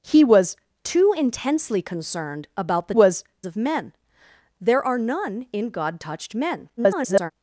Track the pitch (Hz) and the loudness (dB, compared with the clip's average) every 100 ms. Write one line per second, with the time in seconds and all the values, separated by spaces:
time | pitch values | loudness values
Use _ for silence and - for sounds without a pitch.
0 | - 311 269 208 180 - _ _ - 339 | 4 4 8 6 4 -8 _ _ -4 2
1 | 392 370 262 - 262 311 - 208 - 175 | 2 2 -2 -2 -4 -4 -2 -4 -4 -10
2 | 160 175 151 147 147 - 180 175 175 226 | -8 -8 -8 -10 -10 -8 -4 -4 0 6
3 | 196 175 _ _ 185 202 254 311 160 _ | 6 4 _ _ -12 -6 -4 -4 -8 _
4 | _ _ _ _ _ _ 190 254 262 247 | _ _ _ _ _ _ 0 0 0 -4
5 | 226 311 403 202 254 202 226 185 156 170 | -2 -4 -6 -8 -8 -8 -6 -6 -6 -6
6 | 160 156 - 220 320 190 - - 202 370 | -12 -12 -8 -6 -4 -6 -12 -2 0 0
7 | 247 190 170 _ | 0 0 -2 _